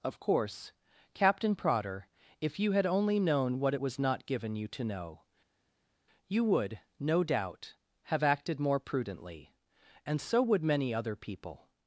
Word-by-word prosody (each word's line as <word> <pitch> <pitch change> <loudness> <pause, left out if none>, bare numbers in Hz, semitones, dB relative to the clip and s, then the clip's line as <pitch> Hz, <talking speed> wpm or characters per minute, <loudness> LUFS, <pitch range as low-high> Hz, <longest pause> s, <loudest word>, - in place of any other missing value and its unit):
Of - - -5
course, - - -1 0.4
Captain 200 +2 +4
Prodder, 100 - -1 0.3
if 155 +2 -4
you 210 0 +2
had 195 -1 +3
only 205 +3 +2
known 135 -8 +2
what 135 0 +2
it 140 - -1
was 135 -1 -3
not 130 -1 0
given 115 -5 -3
you 105 0 -5
to 120 - -6
know, 90 -7 -7 1.1
you 225 +4 +2
would, 110 - +1 0.2
no 160 +5 +3
doubt, 120 - -3 0.3
have 155 -1 -1
acted 145 +1 +2
more 140 -1 +2
prudently; 90 - -7 0.5
and 150 -1 -1
so 235 +1 +3
would 220 -9 +3
many 145 -6 +1
other 110 -2 -3
people. 100 -2 -12
140 Hz, 155 wpm, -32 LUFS, 110-175 Hz, 1.1 s, Captain